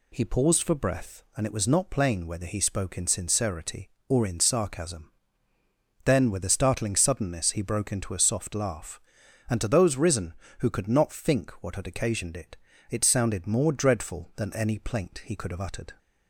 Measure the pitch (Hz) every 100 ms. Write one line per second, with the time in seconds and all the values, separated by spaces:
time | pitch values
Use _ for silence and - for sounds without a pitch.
0 | _ - 113 123 147 170 - 151 98 82
1 | - - _ - 107 107 107 160 185 -
2 | 139 98 85 85 87 104 - 107 95 -
3 | 87 - 85 - 113 82 - - 95 _
4 | _ 131 104 85 - 120 104 - 82 85
5 | 78 _ _ _ _ _ _ _ _ _
6 | - 135 127 95 92 - 135 127 107 95
7 | - 127 98 87 - - 95 107 101 101
8 | - 92 - 101 - 104 101 80 - -
9 | _ _ - _ - 117 110 147 185 127
10 | 170 127 82 - - - 123 - 95 127
11 | 151 - - 127 - - 90 98 92 -
12 | 117 110 87 87 - - _ - - 117
13 | - 127 117 101 90 117 156 135 135 120
14 | - 82 82 - 101 98 107 107 - 117
15 | 87 - - 104 90 87 98 - - -
16 | _ _